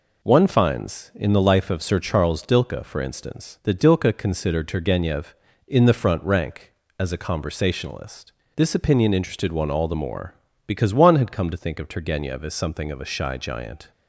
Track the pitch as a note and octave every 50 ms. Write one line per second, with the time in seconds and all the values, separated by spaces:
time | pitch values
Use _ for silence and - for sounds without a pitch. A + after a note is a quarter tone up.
0 | _ _ _ _ _ G#2 A#2+ D#3 G3 F#3+ - - F#2+ D#2 C2 A#1 G1+ - - -
1 | - - _ - G#2+ G#2 G#2 G2+ F#2+ G2 F#2+ F#2+ - - F#2+ D#2+ - - G2+ F2+
2 | - - - G#2 F2 E2+ D#2+ D2+ - - B2 B2 A#2+ - - B1+ A#1+ - - D2
3 | C2 C2 - - - - - - - - - _ _ A2 G2 F2+ - D#3 E3 D#3
4 | - B2 G#2 - - G#2 F2+ - - G2 E2 E2 D#2 - - F#2+ E2 G2 F#2 F2+
5 | E2+ D#2+ D2 D2 - - _ _ _ _ _ _ _ _ - B2+ A#2+ A#2+ A2+ -
6 | - G2+ E2+ D#2 - F2+ G2 F#2 D2+ B1 - - - _ _ _ _ _ _ -
7 | F#2+ E2+ F2 - - - F2 D#2 C#2 D2 - - G#2 F2+ F2 - - D2 A1 -
8 | - G#2 - - - _ _ _ _ _ _ - D#3+ E3 - F3 - D3+ C#3+ B2
9 | A2+ G#2+ G2 F#2 F2+ - - - - F2+ E2 D#2+ D#2 D2 C#2+ D#2 E2 D#2+ E2 D#2
10 | D2 B1+ G#1 G1+ G1+ - _ _ _ _ _ _ _ - G#2 - A#2+ G2+ G2+ C3
11 | E3 F3+ E3+ C#3+ B2 G#2 - - F#2 E2+ E2+ - - E2+ D2+ - D2+ - - F#2
12 | D#2 D#2+ D#2 D2 D2 C2+ C2 C2+ D2+ D2+ - - F#2+ E2 D#2+ - D#2 D2+ D2 C2
13 | C2+ - - - E2+ C2+ C2 C2 - - A#1+ A#1 B1 G#1+ - - - _ _ _
14 | _